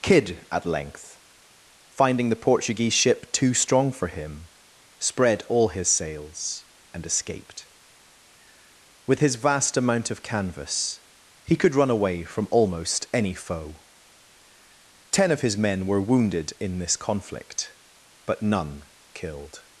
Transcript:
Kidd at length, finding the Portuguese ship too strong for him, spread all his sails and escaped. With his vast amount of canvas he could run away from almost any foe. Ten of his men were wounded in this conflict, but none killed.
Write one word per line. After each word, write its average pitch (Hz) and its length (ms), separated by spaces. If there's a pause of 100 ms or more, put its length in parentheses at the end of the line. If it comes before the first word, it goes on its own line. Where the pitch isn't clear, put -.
Kidd 98 500
at 85 140
length, 73 540 (680)
finding 127 400
the 113 60
Portuguese 117 580
ship - 380
too 127 220
strong 131 380
for - 160
him, 78 420 (500)
spread 120 480
all 117 220
his 90 180
sails 76 800 (280)
and 82 120
escaped. - 640 (1400)
With 135 140
his 143 160
vast 139 420
amount 120 340
of 107 120
canvas - 760 (420)
he 165 120
could 165 200
run 139 140
away 98 340
from 98 280
almost 92 640
any 104 200
foe. 78 500 (1300)
Ten 190 200
of 147 100
his 104 160
men 98 280
were 98 160
wounded 98 580
in 92 200
this 87 160
conflict, - 800 (520)
but - 160
none 78 440 (280)
killed. 71 520 (160)